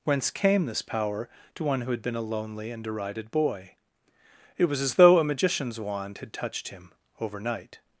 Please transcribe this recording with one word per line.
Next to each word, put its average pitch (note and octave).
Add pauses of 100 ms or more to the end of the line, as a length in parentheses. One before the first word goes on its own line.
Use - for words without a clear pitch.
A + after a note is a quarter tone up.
Whence C#3
came G3
this A2+
power G#2+ (260)
to -
one C#3
who B2
had A#2+
been A#2
a A#2
lonely A2
and A2+
derided A2
boy? A#2 (880)
It F3+
was C#3+
as C3+
though F3+
a D#3
magician's C#3+
wand G2+
had A2
touched -
him F2+ (280)
overnight. G#2 (200)